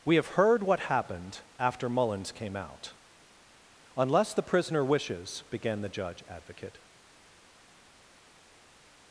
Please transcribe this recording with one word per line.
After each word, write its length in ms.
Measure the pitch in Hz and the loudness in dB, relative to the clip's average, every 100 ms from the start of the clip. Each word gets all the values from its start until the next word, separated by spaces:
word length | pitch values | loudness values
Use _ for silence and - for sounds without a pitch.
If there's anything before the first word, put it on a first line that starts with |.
"We 120 | - | 6
have 140 | 165 - | 4 4
heard 340 | - 208 233 | 4 6 6
what 180 | 190 180 | 4 0
happened 600 | - 131 - 90 90 - - - | 2 0 0 -8 -8 -14 -18 -2
after 280 | 123 123 127 | -2 0 -2
Mullins 440 | 123 120 101 95 | 2 2 0 -6
came 240 | - 107 | -8 -6
out." 400 | 98 87 67 - - - - - - - - - - - - | -6 -8 -12 -18 -18 -20 -20 -20 -20 -20 -20 -20 -20 -10 -2
"Unless 360 | 131 160 220 | 2 2 2
the 100 | - | -2
prisoner 420 | - 180 - 156 131 | 2 0 2 0 2
wishes" 580 | 143 - 90 92 - - | 2 0 -8 -8 -14 -10
began 320 | 113 117 104 | -4 -2 -2
the 80 | 101 | -6
judge 340 | 98 92 87 - | -6 -8 -8 -14
advocate. 500 | 87 - 87 92 - - - - - - - - - - - - - - - - - - - - - - - - | -16 -16 -14 -14 -16 -20 -20 -20 -20 -20 -20 -20 -20 -20 -20 -20 -20 -20 -20 -20 -20 -20 -20 -20 -20 -20 -20 -20